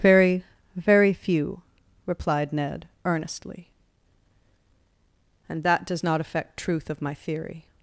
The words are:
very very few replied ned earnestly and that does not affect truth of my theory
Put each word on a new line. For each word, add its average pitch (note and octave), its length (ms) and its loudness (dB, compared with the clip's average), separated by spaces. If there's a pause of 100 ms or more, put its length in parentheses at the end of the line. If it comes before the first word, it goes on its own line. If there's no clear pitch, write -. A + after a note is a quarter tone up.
very F#3 420 6 (320)
very G3+ 380 4
few F3 500 -2 (440)
replied D3 480 -4
ned D3 340 -6 (180)
earnestly E3+ 640 -6 (1800)
and E3 160 -8
that F3 200 2
does F3 180 -6
not D#3+ 180 0
affect - 360 -8
truth E3 320 -6
of D3+ 120 -8
my C#3+ 120 -6
theory D#3+ 520 -10 (180)